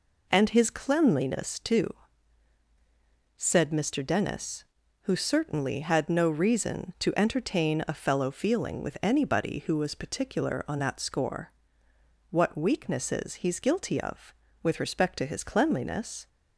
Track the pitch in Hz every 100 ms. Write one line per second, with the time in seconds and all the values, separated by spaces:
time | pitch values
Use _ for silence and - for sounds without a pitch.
0 | _ _ _ 180 214 233 233 - - 294
1 | 294 143 135 - - - - 226 - -
2 | _ _ _ _ _ _ _ _ _ _
3 | _ _ _ _ - 180 151 156 147 -
4 | 135 175 165 - - - - _ _ _
5 | - 185 - 302 320 151 135 120 156 160
6 | 151 170 170 151 196 233 - - - -
7 | - - 220 262 - 180 156 156 - 147
8 | - 139 135 - 202 233 147 - - -
9 | 190 285 269 107 - - - 156 147 -
10 | - - 262 - 135 135 - 147 135 -
11 | - - 131 - - _ _ _ _ _
12 | _ _ _ 165 175 - 165 302 - 131
13 | - - - - 180 175 254 370 - 139
14 | 50 - - _ _ _ 165 160 139 -
15 | 185 - 135 95 - 202 311 139 120 85
16 | - - - _ _